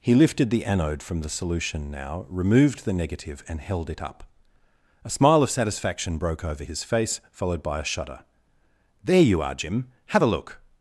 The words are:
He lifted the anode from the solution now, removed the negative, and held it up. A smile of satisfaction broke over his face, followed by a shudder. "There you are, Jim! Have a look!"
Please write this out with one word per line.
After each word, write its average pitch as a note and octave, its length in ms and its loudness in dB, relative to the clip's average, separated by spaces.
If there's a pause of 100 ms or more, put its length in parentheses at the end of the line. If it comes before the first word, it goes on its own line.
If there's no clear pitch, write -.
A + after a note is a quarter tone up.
He A#2+ 120 4
lifted C#3+ 340 4
the A2 160 0
anode D#2+ 380 0
from E2+ 180 -4
the D2+ 80 -8
solution D#2+ 600 -4
now, C#2+ 360 -8
removed A2 580 4
the G#2 80 -2
negative, D#2 540 -6
and D#2+ 140 -8
held E2+ 260 -4
it D#2+ 140 -10
up. - 220 -12 (800)
A A#2 60 -8
smile D3+ 320 6
of B2 80 0
satisfaction G2 680 -4
broke D#2+ 260 -4
over D#2 200 -6
his D2+ 240 -10
face, A2+ 340 -2 (140)
followed F2 280 -4
by D2+ 200 -4
a D2 40 -10
shudder. - 360 -8 (840)
"There F#3 180 4
you G2 200 6
are, C2+ 140 -4
Jim! G2 340 -4 (180)
Have D#3+ 160 2
a D3 60 4
look!" - 340 -4 (200)